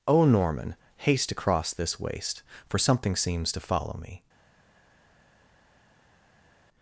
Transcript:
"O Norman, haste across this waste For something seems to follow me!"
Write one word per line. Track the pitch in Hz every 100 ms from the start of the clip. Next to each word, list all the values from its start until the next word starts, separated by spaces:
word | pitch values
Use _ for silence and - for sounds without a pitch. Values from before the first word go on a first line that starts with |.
| -
"O | 156
Norman, | 156 110 87 69 85 85 _ _
haste | - 135 -
across | - - 85 85
this | - 85 -
waste | - - - - _ - -
For | -
something | - 123 101
seems | 90 - 87 82
to | -
follow | - 92 - -
me!" | - 92 _ _ _ _ _ _ _ _ _ _ _ _ _ _ _ _ _ _ _ _ _ _ _ _ _ _